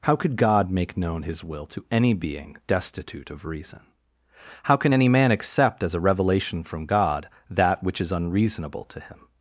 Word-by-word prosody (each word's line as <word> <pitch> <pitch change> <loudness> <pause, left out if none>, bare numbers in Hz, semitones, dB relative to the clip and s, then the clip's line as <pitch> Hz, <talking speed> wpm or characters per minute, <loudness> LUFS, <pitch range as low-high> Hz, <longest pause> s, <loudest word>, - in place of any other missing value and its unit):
How 150 -1 +5
could 145 - -2
God 105 -5 +3
make 90 -1 -3
known 85 -3 -4
his 80 +3 -8
will 75 -3 -11
to - - -13
any 115 +1 +4
being 75 -6 -7
destitute - - -5
of - - -14
reason? 80 -1 -10 0.8
How 140 - +5
can 140 -1 +3
any 130 -1 +5
man 130 -1 +6
accept 105 - +1
as - - -2
a 85 - -2
revelation 95 -2 +1
from 80 -2 -10
God 75 -7 0 0.2
that - - +2
which 95 +1 -3
is 90 0 -3
unreasonable 85 -1 -2
to - - -15
him? - - -21
95 Hz, 185 wpm, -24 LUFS, 80-110 Hz, 0.8 s, man